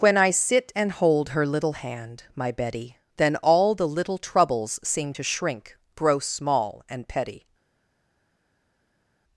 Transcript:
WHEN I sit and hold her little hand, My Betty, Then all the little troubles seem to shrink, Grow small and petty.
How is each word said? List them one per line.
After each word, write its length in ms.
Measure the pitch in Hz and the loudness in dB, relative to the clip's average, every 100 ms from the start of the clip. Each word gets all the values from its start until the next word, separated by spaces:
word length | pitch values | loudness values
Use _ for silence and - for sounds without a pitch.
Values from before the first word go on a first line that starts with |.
WHEN 160 | 208 196 | 6 6
I 140 | 190 | 4
sit 400 | 180 - 254 254 | 2 2 0 0
and 180 | 208 208 | -4 -4
hold 360 | - 170 151 139 | 2 4 4 0
her 160 | 151 | -2
little 280 | 143 151 160 | 0 0 -2
hand, 500 | 147 123 120 117 120 - | -4 -10 -10 -12 -18 -16
My 180 | - 127 | -6 -6
Betty, 460 | 120 120 113 120 _ _ - | -4 -6 -6 -12 _ _ 0
Then 180 | 151 | 0
all 400 | 151 156 170 202 | 2 4 6 4
the 120 | 208 165 | 2 -2
little 300 | 151 175 190 | -2 -4 -6
troubles 640 | - 190 160 120 110 - | 0 2 4 2 -4 -8
seem 300 | - - 147 | -4 -4 -6
to 140 | 135 | -8
shrink, 520 | 135 - 175 113 - _ _ - | -6 -4 -4 -6 -14 _ _ 0
Grow 240 | 156 143 | 2 2
small 640 | - - 143 135 104 - - | -2 -6 0 0 -2 -10 -12
and 200 | 127 - | -12 -6
petty. 400 | 143 113 92 _ _ _ _ _ _ _ _ _ _ _ _ _ _ _ _ _ _ _ | -6 -6 -10 _ _ _ _ _ _ _ _ _ _ _ _ _ _ _ _ _ _ _